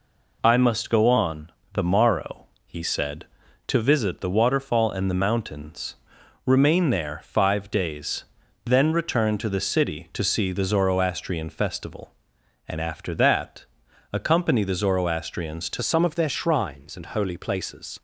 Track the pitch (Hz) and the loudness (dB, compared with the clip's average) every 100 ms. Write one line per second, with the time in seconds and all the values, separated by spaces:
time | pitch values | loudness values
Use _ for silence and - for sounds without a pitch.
0 | _ _ _ _ 113 123 127 110 - 113 | _ _ _ _ 6 6 4 2 2 4
1 | 113 123 87 78 78 _ _ - 87 98 | 6 4 2 -4 -12 _ _ -2 2 4
2 | 117 85 - - - _ _ 85 82 - | 4 2 -4 -12 -16 _ _ -8 -6 -4
3 | 73 76 - _ _ _ - 120 113 147 | -4 -6 -16 _ _ _ -2 0 2 2
4 | 104 82 92 101 117 135 - 117 113 95 | 0 -2 -2 2 2 0 0 0 0 0
5 | 95 90 98 117 - 73 76 - - - | -2 0 0 -2 -4 -12 -12 -12 -14 -16
6 | _ - - _ - 131 143 175 170 95 | _ -20 -20 _ 2 4 4 4 2 0
7 | 76 76 - - 98 101 98 104 87 73 | -2 -8 -4 0 2 0 -2 -2 -2 -6
8 | 73 - - _ _ _ 117 127 151 165 | -8 -10 -12 _ _ _ 0 2 4 0
9 | 160 123 107 104 110 98 - 160 123 78 | 0 0 2 0 -2 -2 -2 -2 -2 -4
10 | 80 - 98 - 95 92 95 101 95 92 | -10 -6 -2 -2 -2 -2 0 2 2 2
11 | 92 90 - 85 80 - 98 - 80 - | 0 -2 -6 -6 -6 -4 -4 -4 -12 -14
12 | - _ _ _ _ _ - 80 80 80 | -18 _ _ _ _ _ -10 -6 -6 -6
13 | - 85 135 92 73 - - _ _ _ | -8 2 2 2 -4 -16 -20 _ _ _
14 | _ 104 - 175 175 123 95 90 101 92 | _ -8 0 0 2 0 0 0 0 0
15 | 87 82 - - 80 80 - - - 165 | 0 -2 -6 -8 -6 -6 -8 -6 -2 0
16 | 175 - 156 - 170 147 90 69 71 - | 0 0 -4 -2 0 0 -2 -8 -16 -14
17 | 80 110 98 87 - 98 - - - - | -6 -4 -2 -4 -4 -4 -4 -14 -16 -16